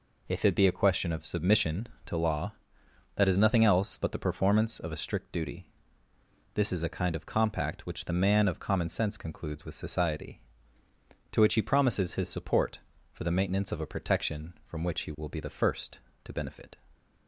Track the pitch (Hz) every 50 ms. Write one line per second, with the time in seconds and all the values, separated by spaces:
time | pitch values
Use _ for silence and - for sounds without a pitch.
0 | _ _ _ _ _ - 92 - - 101 87 - 98 92 - - - 98 90 -
1 | - 87 82 78 - - - 85 78 92 107 - - 80 80 92 117 - - -
2 | - - 87 82 82 80 78 76 82 107 - _ _ _ _ _ _ _ _ _
3 | _ _ _ - 101 95 90 95 107 107 - 113 113 107 92 92 101 - - -
4 | - 87 - 87 - 92 85 - 95 98 104 107 113 110 - - - 82 78 -
5 | - - - 98 - _ - 87 80 73 - 85 - _ _ _ _ _ _ _
6 | _ _ _ _ _ _ _ _ _ _ _ 104 101 - 95 82 82 82 - -
7 | 92 90 82 - - - - 113 113 107 - - 73 73 - - - 90 85 -
8 | - - 87 87 95 101 104 107 104 101 85 - - - 101 90 85 87 - -
9 | 113 104 - - - 85 - - - 78 76 78 - 78 - - - 82 - 90
10 | 87 82 78 76 - - - - - - - _ _ _ _ _ _ - _ _
11 | _ _ - _ _ _ - - 107 107 - 113 101 - 143 143 139 123 - -
12 | 92 87 - - 92 - - - - - - 104 71 60 - - - - _ -
13 | - _ _ - 82 85 85 90 98 87 92 98 98 - - 76 78 - - 80
14 | - - 101 90 - - 80 76 78 82 - - - - - 80 82 87 82 -
15 | - 90 76 76 78 76 - 78 76 71 - - 117 95 - - - - - -
16 | _ _ _ _ _ - 69 78 71 69 - - - - - _ _ - - _
17 | _ _ _ _ _